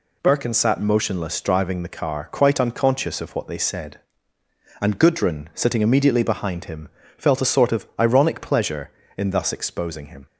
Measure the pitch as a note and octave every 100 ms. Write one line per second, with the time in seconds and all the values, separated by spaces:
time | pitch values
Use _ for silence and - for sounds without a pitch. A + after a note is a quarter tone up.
0 | _ _ - C#3+ B2 A2+ A#2 G2 G#2 G#2+
1 | - F#2 D#2+ - - F#2+ F#2 F2+ F2 -
2 | E2 D2+ D2 - C#3+ C#3+ A#2+ - C3+ B2+
3 | E2+ - E2 D#2 - E2+ - F#2 D2+ -
4 | _ _ _ _ _ _ _ - G#2 G2+
5 | E3+ E3 F#2+ D#2 D2+ - A#2+ A#2 G#2+ C3+
6 | C3+ A#2+ A2+ G#2+ G2+ F2 - D#2 D#2 _
7 | - _ D3+ C3 C3 - A#2+ A2 - -
8 | A#2 B2+ D#3 - - C3 G#2 D2+ C#2 _
9 | _ - G2 F#2 - - - - E2+ D#2
10 | C#2+ C#2 C#2